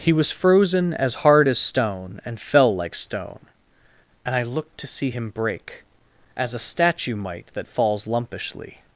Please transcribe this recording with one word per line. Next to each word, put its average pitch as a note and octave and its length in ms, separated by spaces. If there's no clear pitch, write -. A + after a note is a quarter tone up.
He E3 120
was D#3 180
frozen F#3 640
as - 260
hard D3 260
as B2+ 120
stone F#2+ 640
and A#2 160
fell B2+ 340
like F2 220
stone, - 460
and B2+ 80
I B2 120
looked C3 340
to - 80
see - 240
him A#2 220
break, A2 540
as A#2+ 160
a A#2+ 60
statue E3 560
might F#2+ 400
that F#2+ 120
falls G#2+ 400
lumpishly. - 760